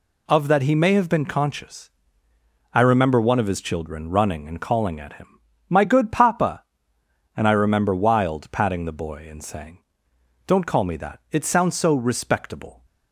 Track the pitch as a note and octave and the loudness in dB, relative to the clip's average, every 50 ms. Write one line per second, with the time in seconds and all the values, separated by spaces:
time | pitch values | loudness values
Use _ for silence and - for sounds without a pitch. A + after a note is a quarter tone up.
0 | _ _ _ _ _ - D#3 D#3 C#3+ C#3+ D3+ D3 C3 C#3+ D#3 D3+ D#3+ F#3 G3+ G3+ | _ _ _ _ _ 0 0 2 4 2 2 2 2 2 2 2 4 4 4 2
1 | F#3 E3 E3+ D#3+ C#3 - - D3 D3 D3 - - - - - - - _ _ _ | 2 0 0 -2 -2 -2 -2 -2 -2 -2 -4 -8 -16 -16 -20 -20 -20 _ _ _
2 | _ _ _ _ _ _ _ _ _ _ _ _ _ _ - A#2+ B2 B2+ B2+ B2+ | _ _ _ _ _ _ _ _ _ _ _ _ _ _ 2 4 4 6 6 4
3 | C3 C3+ C3 A#2+ A2 A#2 B2 B2+ A2 G2 F#2+ - - - G2 E2+ D#2+ D#2+ D#2+ D#2 | 4 4 2 2 2 2 2 2 0 -2 -4 -6 -4 -6 -6 -6 -6 -8 -10 -10
4 | D#2+ D#2+ F2+ G2+ G#2+ G2+ E2 D2+ D2 D2+ E2+ E2 - - A#2+ A2+ A2 F#2 D#2+ D2+ | -8 -2 0 2 2 2 -2 -6 -8 -10 -10 -10 -4 -2 -2 -2 -2 -4 -6 -8
5 | D2 D2+ - - - _ _ _ _ _ _ _ _ _ F3 F#3+ G#3 F#3+ B3 C4 | -12 -16 -18 -20 -20 _ _ _ _ _ _ _ _ _ 2 2 4 4 4 2
6 | A#3+ A3 - - A#3+ A#3 - - C#3+ F#2+ D#2 - _ _ _ _ _ _ _ _ | 2 0 4 4 4 4 4 0 -2 -2 -2 -8 _ _ _ _ _ _ _ _
7 | _ _ _ _ _ _ _ - A2 G#2+ G#2+ G#2 G#2 G#2 G#2 G#2 G#2 G2+ F#2+ F#2 | _ _ _ _ _ _ _ 0 2 2 4 4 2 2 2 0 0 0 0 2
8 | G2 A2 A2+ A2 G2 E2 D#2 D2+ - - - - G#2+ F#2+ F#2 F2 E2+ E2 D#2 D2+ | 2 2 2 2 0 -2 -4 -8 -12 -10 -4 -2 -2 -2 -2 -4 -6 -8 -8 -8
9 | E2 D#2 D2+ D2 D2+ D#2+ D#2 D2+ D#2 - - D#2+ D#2+ D#2+ E2+ _ _ _ _ _ | -10 -10 -10 -14 -16 -18 -18 -16 -16 -14 -14 -14 -16 -16 -20 _ _ _ _ _
10 | _ _ _ _ _ _ _ _ _ - F#3 G3 E3+ - - C3 G2+ F2+ E2 C#2+ | _ _ _ _ _ _ _ _ _ 0 0 0 0 0 -2 -2 -2 -2 -4 -6
11 | - C#2+ - _ _ _ - D#3 D3 - - F3+ F3+ F3+ - - - E3 D3+ C3 | -8 -12 -12 _ _ _ -6 -4 -4 0 0 2 2 2 -2 0 0 2 2 2
12 | A#2 B2 A#2 - - _ A#2+ - - - - D2 - - - - _ _ _ _ | 0 -2 -2 -2 -2 _ -4 -4 -2 -12 -14 -14 -14 -18 -18 -20 _ _ _ _
13 | _ _ | _ _